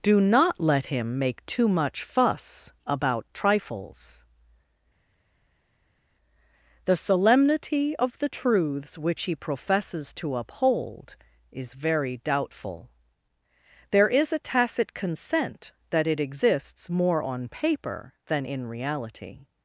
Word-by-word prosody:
Do 210 0 +6
not 240 - +5
let 150 -5 +2
him 125 -1 -3
make 130 -3 -2
too 240 -2 +2
much 160 -9 0
fuss 255 - 0
about 130 -5 -1
trifles. 120 - -2 2.6
The 185 - +4
solemnity 280 - +3
of 250 0 -1
the 290 0 -1
truths 160 - 0
which 165 +1 -1
he 175 - -1
professes 160 +2 -2
to 145 -5 -4
uphold 250 - -2 0.4
is 125 -2 -9
very 140 -2 -1
doubtful; 120 - -4 1.0
there 200 +1 +6
is 290 +7 +2
a 315 - +1
tacit 245 -5 0
consent 195 - -3 0.2
that 160 -2 +2
it 160 -1 0
exists 140 +3 -1
more 175 -3 +2
on 125 -2 -6
paper 295 - -3
than 150 -4 -1
in 130 -2 -6
reality. 130 +2 -7
160 Hz, 115 wpm, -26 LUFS, 135-225 Hz, 2.6 s, Do